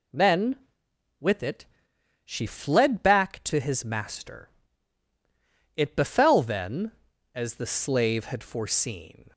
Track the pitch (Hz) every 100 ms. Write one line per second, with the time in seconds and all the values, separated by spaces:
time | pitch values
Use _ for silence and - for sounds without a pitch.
0 | _ 131 196 170 226 269 _ _ _ _
1 | _ _ 156 208 123 - - _ _ _
2 | _ _ - - 110 - - 165 277 214
3 | 190 202 190 - - 151 127 131 113 110
4 | 104 - - 117 - _ _ _ _ _
5 | _ _ _ _ _ _ _ - 147 -
6 | 147 - 302 240 113 104 92 139 220 _
7 | _ _ _ 127 120 - 123 - - 131
8 | 113 113 - 113 - 117 104 - - 95
9 | 82 - -